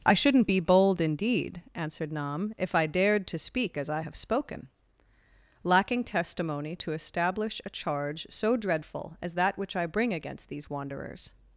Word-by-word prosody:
"I - - +9
shouldn't 260 +3 +6
be 195 -1 +4
bold 185 +1 +6
indeed," 175 +4 0
answered 160 -1 -5
Nam, 150 +8 -4
"if 185 -1 -3
I 165 -1 +5
dared 195 +4 +3
to 165 - 0
speak 225 - -1
as 145 0 -4
I 155 +1 -1
have 155 -2 -9
spoken 245 +6 -3 1.0
lacking 195 +7 +4
testimony 165 -5 -3
to 160 - -5
establish 180 +7 -1
a - - -7
charge 150 -3 -4
so 225 +3 +2
dreadful 165 -5 -4
as 175 -1 -6
that 185 +2 +2
which 195 -1 -6
I 175 -1 0
bring 215 +5 0
against 160 - -8
these 145 0 -10
wanderers. 140 -1 -5
175 Hz, 165 wpm, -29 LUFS, 155-200 Hz, 1.0 s, I